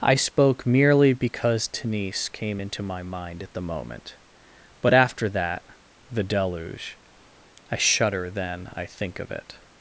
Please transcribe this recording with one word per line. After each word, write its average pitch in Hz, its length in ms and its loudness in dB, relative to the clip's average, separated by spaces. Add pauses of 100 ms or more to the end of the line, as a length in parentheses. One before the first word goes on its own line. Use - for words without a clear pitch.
I 135 140 6
spoke 139 500 2
merely 139 480 6
because 120 540 0
Tenise 104 640 -4
came 104 300 -6
into 98 240 -8
my 92 200 -6
mind 87 400 -8
at 92 100 -14
the 92 80 -6
moment. 69 540 -8 (680)
But 120 120 4
after 123 380 4
that, 87 320 -4 (480)
the 113 120 0
deluge; 92 760 -4 (760)
I 113 60 -2
shudder 98 540 0
then 92 460 -6
I 90 80 -6
think - 340 -8
of - 140 -10
it." - 260 -12 (240)